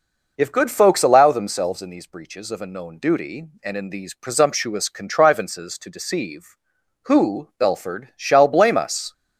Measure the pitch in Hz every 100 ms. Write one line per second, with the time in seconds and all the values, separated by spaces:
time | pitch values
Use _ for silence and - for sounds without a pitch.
0 | _ _ _ - 139 247 277 - 202 175
1 | 139 127 147 123 101 - 90 95 92 90
2 | - 90 78 92 110 104 98 92 85 82
3 | 147 160 73 117 160 151 101 101 98 98
4 | 92 - - 120 147 - 120 104 - -
5 | 98 - 156 113 95 - 87 - - 175
6 | - 185 98 73 _ _ _ _ _ _
7 | - 285 123 101 151 _ 101 90 92 92
8 | 135 _ - 139 143 151 220 139 73 -
9 | - _ _